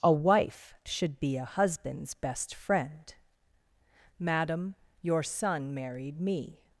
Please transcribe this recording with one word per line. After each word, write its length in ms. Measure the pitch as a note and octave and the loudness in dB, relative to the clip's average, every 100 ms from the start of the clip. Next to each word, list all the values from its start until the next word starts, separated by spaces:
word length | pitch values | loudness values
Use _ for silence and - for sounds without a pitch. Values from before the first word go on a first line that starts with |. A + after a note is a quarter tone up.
"A 80 | F3 | 6
wife 600 | D3+ D#3+ G#3 - - - - | 6 6 6 4 -6 -20 -18
should 360 | - - E3+ C#3 | -8 -2 -2 0
be 180 | C#3+ C3 | -2 -2
a 80 | |
husband's 680 | B2+ - G3 D#3+ C3+ C3 C#3+ | -4 2 2 2 -6 -8 -10
best 400 | - D3+ - - | -6 -6 -4 -8
friend, 580 | - - F#3+ D3 D#3 - - _ _ _ _ _ _ _ _ - _ | -8 0 0 0 -10 -20 -20 _ _ _ _ _ _ _ _ -20 _
madam. 560 | E3+ D#3+ D#3+ E3 F#3 F#3+ _ _ | 0 2 2 -2 -4 -8 _ _
Your 180 | E3+ E3 | 0 0
son 540 | D3 - G#3 D#3+ C#3 | 0 -2 0 0 -4
married 440 | C#3 C3 B2+ C#3 D3+ | -6 -6 -8 -8 -4
me 440 | F#3+ F3+ - - _ _ | -2 -2 -4 -12 _ _